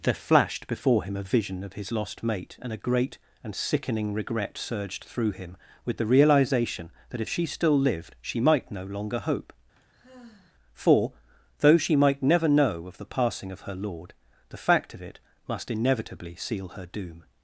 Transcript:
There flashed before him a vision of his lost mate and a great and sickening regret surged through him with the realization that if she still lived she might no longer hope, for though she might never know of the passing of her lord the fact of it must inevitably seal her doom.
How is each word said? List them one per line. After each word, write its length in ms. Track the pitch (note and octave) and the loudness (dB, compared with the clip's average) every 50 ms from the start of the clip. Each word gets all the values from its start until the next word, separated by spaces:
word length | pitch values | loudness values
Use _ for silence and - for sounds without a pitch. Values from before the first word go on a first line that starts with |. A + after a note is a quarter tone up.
| - | 0
There 100 | B2+ A#2 | -2 -2
flashed 500 | - - - D#3+ C#3+ G#2+ - - - - | -2 0 4 4 4 4 2 -4 -12 -8
before 380 | - A2+ - - C3+ B2 G#2+ F#2 | -8 -8 -2 0 2 2 2 0
him 120 | F#2+ G2 | -2 -6
a 80 | G2 G2+ | -6 -2
vision 400 | G2 - A#2 G#2 - G2 F2+ G2 | 0 0 0 0 0 -8 -8 -8
of 100 | G2 - | -10 -10
his 200 | G#2 G2 - | -10 -8 -6
lost 320 | A#2 G#2+ G#2+ - - - - | -4 -4 -4 -6 -10 -6 -4
mate 340 | A2+ A2 F#2 F#2 _ - - | -4 -4 -4 -6 _ -16 -12
and 100 | - A#2+ | -8 -8
a 60 | A#2 | -8
great 400 | G#2+ - B2 B2 B2 B2 - - - _ _ _ _ - | -4 -2 0 0 0 0 -2 -6 -18 _ _ _ _ -12
and 100 | A#2 G2+ | -10 -8
sickening 600 | - - - - C#3+ - - A2+ A2 G#2+ G#2 G2+ | -6 -4 -2 -2 -2 -2 -2 -2 -2 -2 -2 -2
regret 440 | G#2+ G#2 - A2+ A2+ G#2 - _ | -4 -4 -2 -2 -2 -2 -4 _
surged 460 | - - - B2 G#2 G2+ G2 - - - | -12 -8 -6 -4 -4 -4 -6 -8 -12 -14
through 280 | - - B2 A2+ G#2+ | -10 -4 -2 -2 -2
him 260 | G2+ - F#2+ E2+ F2+ - - - - _ _ | -2 -4 -10 -12 -14 -16 -20 -20 -20 _ _
with 140 | B2 A#2 | -6 -2
the 80 | - A#2 | -2 2
realization 840 | G#2+ B2 C3+ D3 D3+ D3 C#3+ C3+ - C#3 B2 A#2+ - - - F2 F2 - - - _ | 4 6 6 8 8 6 6 4 4 2 0 0 -2 -4 -10 -12 -14 -16 -20 -16 _
that 100 | - A2 | -6 -6
if 100 | A2 - | -6 -4
she 180 | - - F3 | -2 -2 -2
still 300 | D3 - - - D#3+ D3 | -4 -2 0 2 4 4
lived 380 | C#3 C3+ C3+ F#2+ E2 E2 - - - | 4 4 2 0 0 -6 -12 -18 -12
she 180 | - - - A#2+ | -12 -6 -2 2
might 300 | A#2 D#3 D#3+ C3 - - | 4 4 4 4 0 -6
no 140 | G#2+ F#2+ F#2+ | -8 -8 -6
longer 340 | G2 G2 G2+ G#2 G#2+ A#2+ A#2 | -6 -6 -6 -4 -4 -4 -4
hope, 340 | - D#3 C#3 G2 - - - _ _ _ _ _ _ _ _ _ _ B3+ B3+ B3+ A#3+ A3+ G#3+ - _ _ _ _ _ _ _ | -2 -2 -2 -2 -4 -12 -20 _ _ _ _ _ _ _ _ _ _ -20 -20 -20 -20 -20 -20 -20 _ _ _ _ _ _ _
for 380 | - - F3+ D3 A2 G#2+ C3 - - _ _ _ _ _ _ _ _ | 0 4 6 6 6 4 -2 -6 -14 _ _ _ _ _ _ _ _
though 180 | - D3 D#3+ E3+ | 6 6 6 6
she 160 | - - D#3+ | 4 2 2
might 260 | C#3 C#3+ C#3+ C#3+ C#3 | 4 4 4 2 2
never 280 | C3+ C3+ E3+ E3+ E3 D3+ | 2 2 2 4 4 4
know 380 | C#3+ D3 C#3+ A2+ F2 E2+ E2+ | 4 4 4 2 0 -4 -8
of 120 | F#2 - - | -12 -12 -14
the 60 | - | -14
passing 460 | _ - C3 B2 A#2 - - - F#2+ | _ -2 0 0 0 -2 -4 -10 -10
of 100 | F#2 - | -10 -10
her 140 | - - F#2+ | -10 -10 -8
lord 380 | F#2 G2+ G#2 F2 E2 F2 - - _ _ _ _ _ _ _ | -6 -6 -6 -6 -8 -12 -16 -18 _ _ _ _ _ _ _
the 80 | - | -18
fact 360 | - - - A3+ - - - - | -6 2 2 2 2 0 -6 -14
of 80 | F#2+ | -14
it 180 | F2+ F2+ - - _ _ _ _ _ | -14 -14 -14 -18 _ _ _ _ _
must 240 | - A#2 G2+ - - | -6 -6 -6 -4 -4
inevitably 640 | A#2 G#2+ A#2 C3 C3+ A2+ G#2+ - - E2+ F2+ E2+ E2 | -2 0 2 2 2 0 -2 -10 -10 -10 -10 -12 -10
seal 340 | - - - A#2 F#2+ G2 F2+ | -10 -6 -6 -4 -4 -6 -8
her 160 | - G2+ F2+ | -10 -12 -12
doom. 400 | F2 - G#2+ F#2+ F2 E2 E2 E2+ _ _ _ | -10 -8 -10 -8 -8 -12 -16 -20 _ _ _